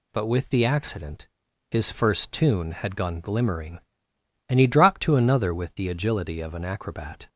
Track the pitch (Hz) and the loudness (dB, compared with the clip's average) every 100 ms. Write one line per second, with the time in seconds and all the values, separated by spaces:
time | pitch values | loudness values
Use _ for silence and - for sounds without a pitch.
0 | _ 110 110 127 - 127 117 143 - - | _ -6 0 -2 0 0 2 0 -2 -6
1 | 78 - - _ _ _ _ 117 107 - | -10 -12 -16 _ _ _ _ -2 -2 2
2 | 113 95 - - 160 98 82 87 101 95 | 2 2 -2 0 2 2 -2 -6 -6 -4
3 | 90 85 90 107 120 82 80 85 _ _ | -4 -4 -4 -2 0 -2 -8 -14 _ _
4 | _ _ _ _ _ 127 127 143 185 - | _ _ _ _ _ 4 6 8 6 4
5 | - 139 120 135 95 85 85 - 92 87 | 0 4 4 2 0 -2 -6 -6 -6 -2
6 | 107 110 85 80 80 85 87 98 - 78 | -2 -2 -4 -6 -8 -6 -6 -6 -8 -10
7 | 76 - - | -12 -14 -18